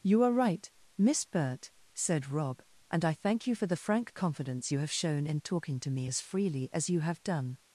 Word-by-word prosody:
"You 210 +4 +7
are 245 - +6
right, 220 -8 +2 0.3
Miss 235 +10 +5
Burt," 135 -8 -2 0.2
said 155 -8 +1
Rob, 140 -3 -3 0.3
"and 170 0 +1
I 160 - +4
thank 205 - 0
you 250 - +2
for 215 -2 -1
the 175 - +1
frank 215 +7 0
confidence 145 -8 -3
you 145 - +1
have 150 +1 -2
shown 150 -4 +1
in 150 -1 -1
talking 150 -5 -3
to 140 - -4
me 130 -1 -2
as 130 0 0
freely 180 -10 -2
as 165 +1 0
you 175 -1 +3
have 165 +1 -2
done." 135 -9 -2
165 Hz, 215 wpm, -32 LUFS, 140-195 Hz, 0.3 s, You